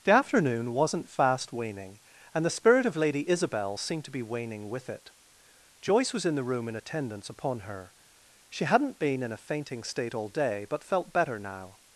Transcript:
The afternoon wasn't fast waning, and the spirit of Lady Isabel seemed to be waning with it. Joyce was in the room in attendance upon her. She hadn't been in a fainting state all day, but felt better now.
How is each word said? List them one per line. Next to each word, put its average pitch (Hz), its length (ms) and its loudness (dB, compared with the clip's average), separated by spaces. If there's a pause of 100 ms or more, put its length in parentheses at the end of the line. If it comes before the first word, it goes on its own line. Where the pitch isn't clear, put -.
The 196 80 4
afternoon 135 600 4
wasn't 151 380 0
fast 131 420 2
waning, 104 460 -8 (340)
and 160 100 0
the 170 60 2
spirit 247 380 6
of 175 80 -2
Lady 151 320 0
Isabel 113 500 0
seemed 156 300 -6
to 139 60 -16
be 135 100 -6
waning 113 480 -6
with 123 220 -8
it. - 200 -12 (720)
Joyce 226 320 2
was 202 100 -4
in 165 120 0
the 135 80 -2
room 120 260 -2
in 110 60 -8
attendance 110 560 -8
upon 120 300 -4
her. 95 320 -12 (580)
She - 140 -4
hadn't 240 340 4
been 135 240 0
in 113 100 -4
a 104 60 -8
fainting 143 440 -6
state 120 300 -4
all 107 160 -4
day, 104 400 -2
but 147 140 -4
felt - 300 -2
better 147 260 0
now. 95 380 -12 (180)